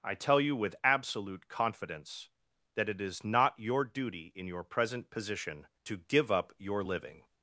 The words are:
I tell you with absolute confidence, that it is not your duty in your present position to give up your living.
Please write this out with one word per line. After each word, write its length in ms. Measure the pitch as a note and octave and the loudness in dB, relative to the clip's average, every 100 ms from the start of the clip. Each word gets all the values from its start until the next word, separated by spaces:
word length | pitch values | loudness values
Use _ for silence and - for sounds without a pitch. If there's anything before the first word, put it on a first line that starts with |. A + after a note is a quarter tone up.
I 120 | - | -6
tell 260 | G2 - C#3+ | -4 4 6
you 140 | C#3+ | 4
with 200 | C3 G#2 - | 0 0 2
absolute 640 | C3 C3+ B2+ A#2 G2 F#2+ _ | 4 4 2 -6 -6 -10 _
confidence, 800 | - A#2 A2 E2+ D#2 D#2 - - _ _ _ _ | 0 0 0 -8 -8 -10 -14 -16 _ _ _ _
that 140 | - G#2 | -2 -2
it 120 | G2 | -2
is 220 | G2 F2 | -4 -4
not 300 | G#2 A#2+ C3+ - | 2 4 4 2
your 260 | A2 C3 | -2 0
duty 480 | C3 C3+ B2 F2 E2 | -2 -4 -6 -6 -12
in 120 | F#2 F2+ | -10 -6
your 160 | F2 | -6
present 460 | E2+ - A#2 B2 - | -4 0 0 -2 -6
position 580 | A#2 G#2 G2+ - D2+ D2 _ | -6 -4 -4 -6 -10 -16 _
to 120 | - G2+ | -10 -10
give 340 | - C#3+ A#2+ | 2 2 4
up 220 | F#2+ - - | 2 0 -10
your 260 | G2 G2+ | -4 -2
living. 440 | F#2 F2 D2 A#1 _ _ | 0 -4 -4 -16 _ _